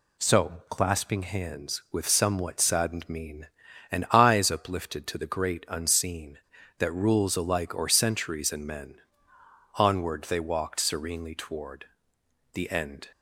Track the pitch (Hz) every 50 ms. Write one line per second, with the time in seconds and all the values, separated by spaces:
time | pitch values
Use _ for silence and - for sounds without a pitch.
0 | _ _ _ _ - - - 104 82 76 85 85 - _ - - 95 92 98 -
1 | - - 113 98 92 90 104 98 90 82 73 71 71 69 - - _ _ - 85
2 | - - - - 107 104 101 92 90 82 - - - - 90 85 85 85 87 85
3 | - - 82 80 80 78 76 73 76 - _ _ _ - - - - - - 90
4 | 90 - - 117 120 120 113 101 95 - 82 78 - - 92 90 - - - 92
5 | 73 - - - - 78 - 95 92 92 87 82 - - 90 82 82 82 - -
6 | - 90 87 82 76 71 71 - _ _ _ - - - _ _ 85 85 82 92
7 | 98 113 110 107 98 95 - 92 82 87 92 87 85 - - 90 82 - - -
8 | 120 113 110 - - - 82 76 76 - 82 76 73 73 78 73 69 67 - _
9 | _ _ _ _ _ _ _ - - - - _ _ _ - - 104 101 95 92
10 | 85 82 78 76 - - 90 85 80 80 85 80 76 - - - - - - 78
11 | 76 82 85 82 82 80 80 - - - 80 76 73 67 69 69 - _ _ _
12 | _ _ _ _ _ _ _ _ _ _ _ 92 87 - 95 85 78 71 69 69
13 | - - _ _